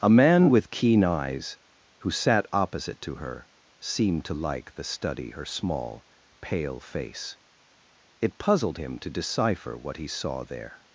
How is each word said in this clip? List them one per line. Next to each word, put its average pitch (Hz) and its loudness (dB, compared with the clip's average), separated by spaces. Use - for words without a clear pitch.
A 104 6
man 160 8
with 120 4
keen 113 4
eyes, 71 -2
who 98 -4
sat 107 2
opposite 90 -4
to 71 -8
her, 62 -12
seemed 90 0
to 85 -6
like 76 -6
the 73 -10
study 64 -6
her 73 -12
small, 62 -6
pale 71 -4
face. - -10
It - -2
puzzled 139 0
him 65 -8
to - -8
decipher 87 -2
what 67 -8
he 78 -8
saw 65 -6
there. 58 -12